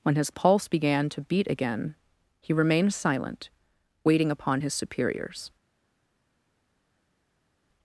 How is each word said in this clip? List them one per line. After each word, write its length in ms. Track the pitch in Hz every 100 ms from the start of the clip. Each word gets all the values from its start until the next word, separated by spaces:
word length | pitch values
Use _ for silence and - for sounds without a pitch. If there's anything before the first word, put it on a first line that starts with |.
When 120 | 156
his 160 | 147 143
pulse 360 | - 185 202 -
began 440 | 170 147 143 147
to 120 | -
beat 280 | 143 180 196
again 460 | 139 123 110 156 - _ _ _ _
he 140 | -
remained 400 | 160 160 160 202
silent, 560 | - 170 131 - - - _ _ _ _ _
waiting 300 | 156 160 156
upon 300 | 147 - 135
his 120 | 143
superiors. 800 | - - - 120 - - - - _ _ _ _ _ _ _ _ _ _ _ _ _ _ _ _ _ _ _ _ _ _ _